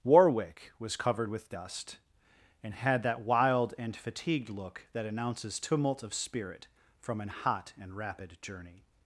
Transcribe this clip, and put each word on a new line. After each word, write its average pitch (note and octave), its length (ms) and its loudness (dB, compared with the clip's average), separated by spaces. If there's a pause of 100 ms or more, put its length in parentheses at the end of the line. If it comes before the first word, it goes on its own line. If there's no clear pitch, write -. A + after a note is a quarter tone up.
Warwick C3+ 760 6
was A2 160 -6
covered A2+ 340 0
with G#2+ 220 -8
dust, - 480 -12 (640)
and A2 100 -10
had B2 300 2
that A#2+ 180 0
wild A#2+ 560 4
and A2+ 180 -6
fatigued B2+ 540 -4
look G2 440 -10
that A2+ 120 -4
announces A2+ 540 -6
tumult C#3+ 420 0
of G#2 100 -10
spirit - 560 -8 (300)
from G#2+ 240 -6
an G#2 60 -8
hot G#2 520 -2
and F#2 160 -12
rapid G2 460 -10
journey. F2+ 440 -14 (200)